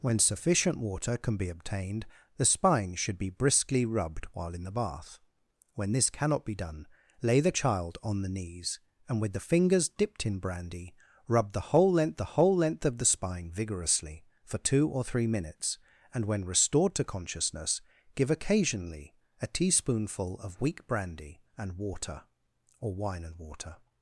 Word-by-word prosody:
When 120 -4 +1
sufficient 170 - +4
water 110 +2 -3
can 120 -2 -3
be 95 -2 -3
obtained, 95 +4 -7 0.3
the - - +1
spine 90 -3 +5
should 90 +1 -3
be 95 - -4
briskly 130 +4 +3
rubbed 95 -6 -4
while 85 +1 -9
in 85 - -10
the 95 - -10
bath; 120 0 -6 0.5
when 100 -1 -4
this 120 -2 +5
cannot 145 0 -1
be 110 - -6
done, 80 -6 -10 0.3
lay 120 +4 +5
the 185 - +3
child 95 - -1
on 105 -3 -3
the 95 -1 -5
knees, 90 -2 -6 0.3
and 115 - -1
with 110 -2 -3
the 100 - -7
fingers 180 -1 +4
dipped 210 - -2
in 100 -4 -3
brandy, 90 -1 -9 0.3
rub 115 -3 +2
the 145 - -3
whole 185 +4 +8
length 160 -2 +1
the 150 - -4
whole 185 +4 +7
length 160 -2 0
of 125 -6 0
the 125 - -4
spine 90 -5 +2
vigorously 85 -6 -1 0.2
for - - -6
two 140 +3 +4
or 130 -4 -3
three 120 -1 -1
minutes, 100 -9 -3 0.4
and 115 -4 -2
when 105 -3 -2
restored 145 - +4
to 145 - +1
consciousness, 95 -9 -2 0.3
give 135 +3 +1
occasionally 115 - 0 0.3
a - - -5
teaspoonful 110 - +1
of 95 -1 -13
weak 150 +7 -3
brandy 85 - -6 0.2
and 95 -5 -9
water 100 -3 -8 0.6
or 100 - -6
wine 95 -4 -6
and 80 0 -15
water. 80 -3 -14
105 Hz, 170 wpm, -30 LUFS, 90-135 Hz, 0.6 s, whole